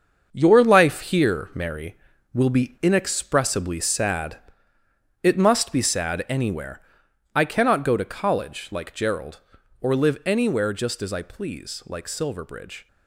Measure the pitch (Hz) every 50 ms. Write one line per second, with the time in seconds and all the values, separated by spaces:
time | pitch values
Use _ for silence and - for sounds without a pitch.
0 | _ _ _ _ _ _ - 135 147 165 214 240 247 226 208 190 175 147 - -
1 | - - - 175 151 113 90 76 - - - - 87 82 78 76 78 82 - _
2 | _ _ _ _ _ _ - 120 127 131 127 127 123 - - _ - 175 196 190
3 | 190 - - - - _ - 139 127 - - 101 87 92 85 82 - - - -
4 | 110 101 92 82 80 80 - - _ - _ _ _ _ _ _ _ _ _ _
5 | _ _ _ _ - 180 180 185 190 208 240 - - - - 135 113 - - 95
6 | 85 82 85 85 - - 131 135 127 107 92 78 69 67 - - _ _ _ _
7 | _ _ _ _ _ _ _ 147 156 151 - - 233 262 220 143 139 139 123 104
8 | 95 - - - - 202 160 - 80 - - - - - 101 87 82 - _ -
9 | 110 110 101 80 69 73 - - _ _ - _ _ _ - _ - 131 131 131
10 | 147 156 139 - - 180 202 233 240 226 151 110 104 107 104 - 120 120 - -
11 | 104 95 101 90 87 - - - 202 170 85 71 - - - - - - 87 85
12 | - - - - 156 147 107 90 80 - 69 53 50 - - - - _ _ _
13 | _